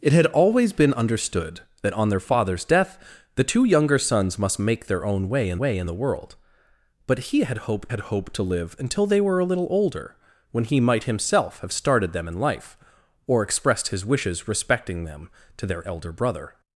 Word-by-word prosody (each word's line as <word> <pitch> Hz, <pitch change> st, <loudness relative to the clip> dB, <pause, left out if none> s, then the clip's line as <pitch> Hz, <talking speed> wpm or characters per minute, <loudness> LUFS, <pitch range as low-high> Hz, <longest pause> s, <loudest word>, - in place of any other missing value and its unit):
It 150 Hz, -, +3 dB
had 165 Hz, 0 st, +8 dB
always 225 Hz, +4 st, +4 dB
been 145 Hz, -6 st, +4 dB
understood 110 Hz, -8 st, -2 dB, 0.2 s
that 100 Hz, -, 0 dB
on 110 Hz, 0 st, +1 dB
their 95 Hz, -2 st, +1 dB
father's 95 Hz, -3 st, 0 dB
death 190 Hz, +3 st, +3 dB, 0.4 s
the 130 Hz, -, +3 dB
two 235 Hz, -, +3 dB
younger 150 Hz, -, +5 dB
sons 105 Hz, -9 st, +1 dB
must 95 Hz, -1 st, 0 dB
make 110 Hz, +2 st, -1 dB
their 95 Hz, +1 st, -2 dB
own 95 Hz, -2 st, -2 dB
way 135 Hz, -4 st, 0 dB
in 90 Hz, -1 st, -4 dB
way 100 Hz, -, 0 dB
in 90 Hz, -1 st, -5 dB
the 85 Hz, +1 st, -7 dB
world; -, -, -4 dB, 0.7 s
but 130 Hz, 0 st, +1 dB
he 290 Hz, -3 st, +4 dB
had 120 Hz, -, -6 dB
hoped 110 Hz, -1 st, -5 dB
had 120 Hz, -, -7 dB
hoped 100 Hz, -2 st, -5 dB
to 100 Hz, -4 st, -3 dB
live 85 Hz, -2 st, -4 dB
until 205 Hz, +11 st, 0 dB
they 205 Hz, 0 st, +4 dB
were 195 Hz, -2 st, +2 dB
a 180 Hz, -, +3 dB
little 180 Hz, -1 st, -1 dB
older, 195 Hz, -1 st, -1 dB, 0.3 s
when 115 Hz, 0 st, -1 dB
he 135 Hz, +4 st, +2 dB
might 120 Hz, -2 st, +3 dB
himself 110 Hz, -5 st, 0 dB
have -, -, -8 dB
started 90 Hz, -3 st, +1 dB
them 85 Hz, -2 st, -5 dB
in 85 Hz, +1 st, -8 dB
life, -, -, -3 dB, 0.5 s
or -, -, +3 dB
expressed -, -, +1 dB
his 100 Hz, 0 st, -6 dB
wishes 105 Hz, -, -1 dB
respecting 85 Hz, -2 st, -1 dB
them 80 Hz, +1 st, -14 dB, 0.3 s
to -, -, -6 dB
their 85 Hz, -3 st, -6 dB
elder 85 Hz, -3 st, -8 dB
brother. 80 Hz, -, -4 dB
110 Hz, 205 wpm, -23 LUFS, 90-145 Hz, 0.7 s, had